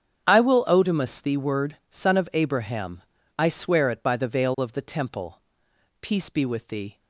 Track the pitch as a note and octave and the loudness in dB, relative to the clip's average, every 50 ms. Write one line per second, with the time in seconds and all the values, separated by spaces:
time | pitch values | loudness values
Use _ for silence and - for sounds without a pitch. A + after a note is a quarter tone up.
0 | _ _ _ _ _ - G3 A3 A#3+ B3+ C4 B3 - - F3 F#3 F#3 F3+ E3+ D3+ | _ _ _ _ _ 4 6 6 6 6 4 2 4 4 4 4 4 4 0 0
1 | C3 B2 - - _ C#3+ C#3 C#3+ C3+ C#3+ C#3 C#3 C#3 D3+ D3+ _ _ _ - - | -2 -4 -6 -6 _ -2 -2 -2 -2 -2 -2 -2 -4 -4 -8 _ _ _ -20 -2
2 | - F#3+ F#3+ F#3+ F3+ F3+ - D#3+ D#3+ C3+ D3 B2+ A2 G2 B2+ A2 F#2+ F2 F2 E2+ | 0 2 2 2 0 0 -2 -2 0 0 -2 -4 -4 -4 -6 -6 -6 -8 -10 -14
3 | _ _ _ _ _ _ _ - D#3 E3+ - - - - F3+ D#3+ C#3+ B2+ A2+ - | _ _ _ _ _ _ _ 0 0 0 0 -4 -2 0 2 2 2 2 0 0
4 | _ B2+ B2 A2+ C3 A#2 A#2 C3+ B2+ B2+ C3 - C3 A2+ _ C#3 - - - E3 | _ -2 0 0 -2 -2 0 0 0 0 0 -2 -4 -4 _ -10 -10 -6 -6 -6
5 | C#3 A#2+ - G#2+ F2+ E2 - _ _ _ _ _ _ _ _ _ _ _ _ _ | -6 -6 -6 -10 -10 -10 -14 _ _ _ _ _ _ _ _ _ _ _ _ _
6 | - - G#3+ G3 - - _ D#3 C#3 B2 A#2+ A2+ _ - A2 G#2+ G2 G2+ - _ | -6 -4 -4 -4 -4 -4 _ -4 -2 -2 -4 -6 _ -8 -8 -8 -8 -10 -14 _
7 | _ | _